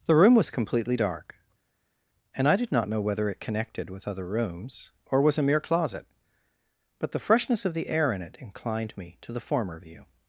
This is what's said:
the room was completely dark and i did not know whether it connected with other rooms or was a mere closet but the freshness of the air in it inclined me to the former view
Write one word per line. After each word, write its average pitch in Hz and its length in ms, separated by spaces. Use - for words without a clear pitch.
the 165 100
room 190 180
was 233 160
completely 120 480
dark 92 400
and 135 140
i 160 80
did 226 160
not 113 160
know 107 140
whether 104 280
it - 120
connected 107 480
with 95 180
other 95 180
rooms 98 680
or 135 140
was 147 160
a 151 60
mere 143 160
closet 151 480
but - 140
the 147 80
freshness 233 460
of 175 80
the 165 160
air 147 240
in 92 80
it 85 180
inclined 110 580
me 85 240
to - 120
the 120 80
former 98 400
view 82 240